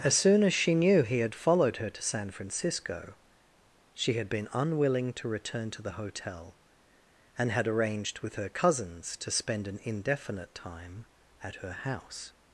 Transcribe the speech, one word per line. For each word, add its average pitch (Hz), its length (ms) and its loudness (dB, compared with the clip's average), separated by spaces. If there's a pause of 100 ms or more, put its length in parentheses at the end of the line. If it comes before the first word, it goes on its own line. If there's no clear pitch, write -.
As 139 140 4
soon 208 280 8
as 185 100 4
she - 200 4
knew 175 280 8
he 120 180 2
had 113 160 0
followed 165 400 4
her 107 140 -4
to - 120 -12
San 104 280 -4
Francisco 95 840 -6 (760)
she - 200 0
had 110 160 -2
been 104 240 -2
unwilling 135 600 2
to - 140 -8
return 110 440 -4
to 107 100 -14
the 104 100 -6
hotel 92 640 -10 (840)
and 123 140 0
had 113 160 0
arranged 107 520 -2
with - 160 -8
her 101 120 -4
cousins 98 680 0
to - 120 -10
spend 104 380 -2
an 98 140 -8
indefinite 107 720 -4
time 87 520 -14 (380)
at 95 120 -10
her 90 160 -10
house. - 600 -8 (220)